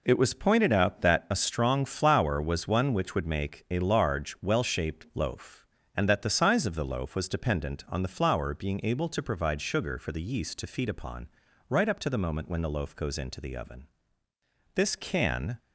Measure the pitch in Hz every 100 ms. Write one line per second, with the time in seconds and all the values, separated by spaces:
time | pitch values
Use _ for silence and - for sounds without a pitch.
0 | - 123 127 - 196 226 208 101 92 -
1 | 87 82 - 98 - - 120 139 135 -
2 | 151 143 78 73 76 85 - 110 139 104
3 | 90 98 80 78 73 - _ 90 90 110
4 | 82 71 76 - 92 113 123 - 80 76
5 | - - 71 - - - _ _ _ -
6 | 101 104 110 - 175 233 123 80 67 64
7 | 64 95 90 98 127 95 71 71 - 90
8 | 90 - 165 101 71 73 98 98 107 127
9 | 165 - - 92 80 76 - 156 80 64
10 | - 80 92 127 76 - 90 - 120 -
11 | 64 60 117 _ _ _ _ 139 214 -
12 | - 123 87 78 - 85 82 73 71 -
13 | 76 71 65 - 71 62 57 60 67 _
14 | _ _ _ _ _ _ _ - 202 -
15 | - 180 98 62 78 120 _